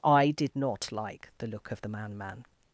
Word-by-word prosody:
I 145 Hz, -1 st, +10 dB
did 145 Hz, -2 st, 0 dB
not 130 Hz, -7 st, 0 dB
like 110 Hz, 0 st, -6 dB
the 115 Hz, -, -3 dB
look 105 Hz, -2 st, -8 dB
of -, -, -6 dB
the 105 Hz, -, -5 dB
man 105 Hz, -1 st, -6 dB
man. 100 Hz, +5 st, -9 dB
110 Hz, 220 wpm, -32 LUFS, 105-140 Hz, -, I